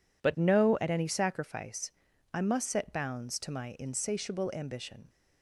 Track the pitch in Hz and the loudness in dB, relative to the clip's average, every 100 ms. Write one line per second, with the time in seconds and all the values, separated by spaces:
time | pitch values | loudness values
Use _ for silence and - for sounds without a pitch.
0 | _ _ 156 156 175 202 220 220 165 170 | _ _ 0 4 6 8 8 4 2 0
1 | 160 - 190 180 147 110 104 - - _ | 0 0 0 0 -8 -8 -10 -10 -10 _
2 | _ _ _ 175 190 254 - 208 - 160 | _ _ _ -2 0 0 0 -2 -2 -4
3 | 139 123 120 - - 139 123 - 135 127 | -4 -6 -6 -8 -6 -6 -8 -8 -6 -4
4 | - 208 - 185 190 - 143 123 - - | -4 -4 -4 -2 -2 -4 -6 -8 -10 -14
5 | - _ _ _ | -20 _ _ _